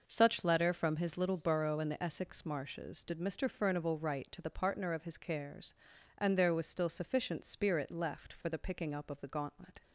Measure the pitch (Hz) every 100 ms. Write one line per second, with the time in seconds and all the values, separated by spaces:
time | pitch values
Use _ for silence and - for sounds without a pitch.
0 | _ - 226 - 175 165 170 175 160 156
1 | 170 175 180 185 165 156 156 151 156 151
2 | 170 - 185 - 160 143 139 - 80 156
3 | - 165 180 - 262 - 202 180 165 156
4 | 156 139 - - 165 - 190 - 185 160
5 | 170 - - 156 143 151 - - - -
6 | - - 196 185 175 165 165 - 170 -
7 | 170 262 - 170 - - 202 165 - 165
8 | 165 - - - 170 165 - 180 156 147
9 | - 143 139 151 147 - - - _